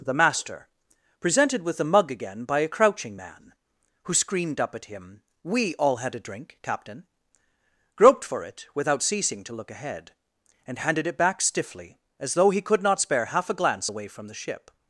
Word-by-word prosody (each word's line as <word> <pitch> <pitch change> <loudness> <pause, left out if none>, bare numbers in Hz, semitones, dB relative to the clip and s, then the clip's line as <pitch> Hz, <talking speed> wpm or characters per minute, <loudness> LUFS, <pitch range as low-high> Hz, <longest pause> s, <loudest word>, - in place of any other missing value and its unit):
The 130 -2 -3
master, 160 -3 +2 0.5
presented 255 +7 +3
with 170 -1 -5
the 160 - -1
mug 185 +2 +4
again 115 -3 -10
by 145 +4 0
a 155 - 0
crouching 200 - +1
man, 90 -4 -18 0.5
who 180 - -6
screamed 170 -6 +1
up - - -2
at 115 - -12
him: 100 -1 -17 0.2
"We 205 -1 -1
all 140 -4 +1
had 125 0 -6
a - - -10
drink, - - -15
captain," - - -8 0.9
groped - - +8
for - - -6
it - - -15
without 145 -1 -1
ceasing 195 - 0
to 120 - -12
look 110 -2 -12
ahead, - - -11 0.5
and 130 -1 -10
handed 160 +1 -1
it 170 - -5
back 180 +2 +2
stiffly 90 - -2 0.2
as 135 -2 -5
though 185 +4 +5
he 200 +1 -1
could 215 +1 +1
not 195 -1 +2
spare 200 - 0
half 180 +5 -2
a - - 0
glance 115 - -1
away 105 -2 -6
from 105 +1 -16
the 110 - -17
ship. - - -10
155 Hz, 195 wpm, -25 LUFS, 115-190 Hz, 0.9 s, groped